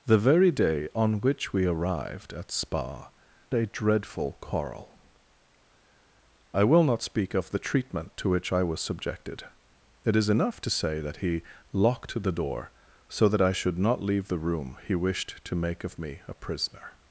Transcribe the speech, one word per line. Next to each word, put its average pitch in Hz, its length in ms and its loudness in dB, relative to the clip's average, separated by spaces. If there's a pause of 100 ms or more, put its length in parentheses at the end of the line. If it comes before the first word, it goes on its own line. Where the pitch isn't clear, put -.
The 110 100 8
very 156 320 6
day 80 460 2
on 110 260 2
which 135 320 -2
we 92 140 2
arrived 85 680 -2
at 87 160 -10
Spa - 600 -6 (420)
a 113 140 0
dreadful 104 640 0 (100)
quarrel. 67 560 -6 (1500)
I 101 120 4
will 160 200 6
not 123 200 0
speak - 320 -4
of 90 160 0
the 101 80 0
treatment - 580 -4
to 101 120 0
which 90 220 0
I 92 120 2
was 82 180 -2
subjected; - 600 -8 (600)
it 107 120 2
is 107 160 4
enough 160 300 0
to - 100 -4
say 78 300 -2
that 73 160 -6
he 85 260 -2 (280)
locked 110 520 0
the 95 80 2
door 69 400 -4 (360)
so 107 220 4
that 98 120 2
I 92 100 6
should 90 260 0
not 98 240 0
leave 101 280 -2
the 82 120 -2
room 80 460 -4
he 95 80 0
wished - 500 -4
to - 100 -6
make 85 280 -4
of 90 160 -10
me 80 280 -10
a - 60 -12
prisoner. - 600 -8 (160)